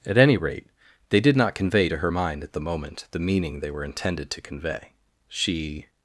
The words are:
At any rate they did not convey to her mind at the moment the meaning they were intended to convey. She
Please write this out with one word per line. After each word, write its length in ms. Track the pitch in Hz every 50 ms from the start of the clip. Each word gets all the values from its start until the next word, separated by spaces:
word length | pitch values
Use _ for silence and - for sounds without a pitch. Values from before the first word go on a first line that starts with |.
| -
At 120 | - 101
any 200 | 117 131 147 127
rate 300 | 87 78 69 - - - _ _ _ _ _ _ _ _ _
they 100 | - 104
did 180 | 107 143 139
not 180 | 135 120 104 -
convey 340 | - 98 92 110 104 92
to 100 | 80 80
her 140 | 73 92
mind 360 | 85 82 90 90 82 76 73 76
at 80 | -
the 80 | - -
moment 460 | 76 82 85 80 71 71 80 - - _
the 80 | - 85
meaning 400 | 85 92 98 95 87 76 71 71
they 120 | 73 73
were 120 | 73 73 73
intended 460 | 71 - - - 95 87 - - -
to 100 | - -
convey. 500 | - - - 71 78 80 76 - - - _ _ _ _ _ _ _ _
She 560 | - - - 104 87 82 78 76 76 76 - _ _ _